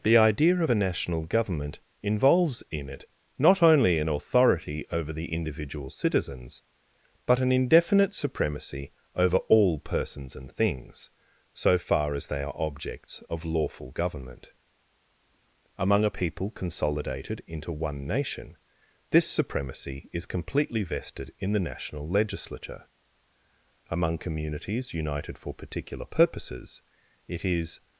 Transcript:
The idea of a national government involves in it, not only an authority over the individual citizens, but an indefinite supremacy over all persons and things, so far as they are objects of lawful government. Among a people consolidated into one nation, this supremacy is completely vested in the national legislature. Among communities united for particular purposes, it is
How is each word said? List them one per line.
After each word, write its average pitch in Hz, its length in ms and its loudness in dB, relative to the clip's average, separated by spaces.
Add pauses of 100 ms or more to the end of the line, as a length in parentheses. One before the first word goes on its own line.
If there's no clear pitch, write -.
The 113 140 6
idea 147 440 4
of 151 100 2
a 123 60 4
national 90 500 0
government 80 540 -2 (220)
involves 135 720 2
in 71 180 -6
it, 67 160 -10 (320)
not 170 240 6
only 139 380 6
an 78 100 2
authority 80 840 2
over 80 200 -2
the 80 220 -4
individual 76 560 -4
citizens, 69 720 -2 (640)
but 123 140 4
an 127 120 2
indefinite 127 640 4
supremacy 71 760 -4 (240)
over 90 220 4 (120)
all 98 300 6
persons 71 560 -4
and 65 160 -10
things, 65 580 -4 (440)
so 92 240 2
far 76 380 0
as 71 120 -6
they 69 140 -4
are 69 140 -4
objects 71 760 -6
of 82 160 -4
lawful 76 460 -2
government. 67 600 -6 (1300)
Among 101 260 4
a 104 60 2
people 92 400 -4
consolidated 76 1000 -4
into 80 240 -6
one 73 340 -4
nation, 78 520 -6 (540)
this - 180 6
supremacy 69 840 -4
is 87 140 -4
completely 110 580 -2
vested 71 560 -6
in 98 140 0
the 107 60 2
national 76 500 -6
legislature. - 760 -4 (1000)
Among 85 280 0
communities 78 760 -4
united 73 440 -4
for - 160 -8
particular - 500 -8
purposes, - 800 -2 (460)
it 90 180 -6
is 85 340 0 (200)